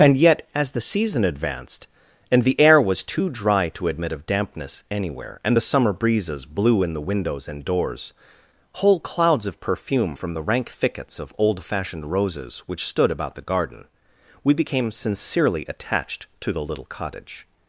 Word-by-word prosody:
And 140 -2 +9
yet, 165 +1 +5
as 145 -3 +1
the 120 - -3
season 205 - +1
advanced, 70 -7 -3 0.5
and 125 -1 +6
the 130 +2 +2
air 155 0 +10
was 95 -7 0
too 190 - -2
dry 105 - +1
to - - -5
admit 85 -1 -3
of 80 -1 -8
dampness 100 -8 -4
anywhere, 90 -10 -6
and 120 -1 +4
the 115 - +5
Summer 125 -7 +4
breezes 95 - -1
blew 100 - +2
in 85 - -4
the 75 - -5
windows 85 -6 -3
and 75 -1 -10
doors 90 -1 -3 0.6
whole 200 -3 +4
clouds 165 -10 +2
of 100 - -6
perfume - - -1
from 85 -2 -7
the 80 -1 -5
rank 120 +9 0
thickets - - -3
of - - -10
old 105 -3 +2
fashioned 85 -6 -5
roses 95 -1 -3
which - - -2
stood - - +3
about - - -5
the - - -11
garden, - - -3 0.6
we 145 - +5
became 135 -7 -1
sincerely 105 -2 +1
attached - - -4
to - - -2
the 75 - -4
little - - -8
cottage. - - -10
105 Hz, 175 wpm, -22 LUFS, 85-130 Hz, 0.6 s, air